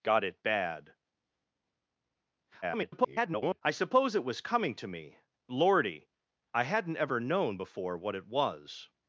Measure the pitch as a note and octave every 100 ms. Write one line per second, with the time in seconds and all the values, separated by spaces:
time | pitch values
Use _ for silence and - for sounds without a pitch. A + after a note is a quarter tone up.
0 | - A2 G2 - A2 G#2+ F2 D#2+ D2+ _
1 | _ _ _ _ _ _ _ _ _ _
2 | _ _ _ _ _ - - A#3 F3+ -
3 | B3+ - A3+ G#3 - - D3+ D3+ F#3 C4
4 | C4+ G3+ B2+ A2+ - A#3 F3 A2 G#2 E2+
5 | D2+ - _ _ - B2+ F3 F#3+ G#2+ D#2
6 | _ _ _ _ _ A#2 B2 G#3+ F3 D#3+
7 | D3 B2 A#2+ F#3 D3 F#2+ F#2 - F#2 F2
8 | G2 F#2+ G2 B2+ C3 D2+ D2 - - _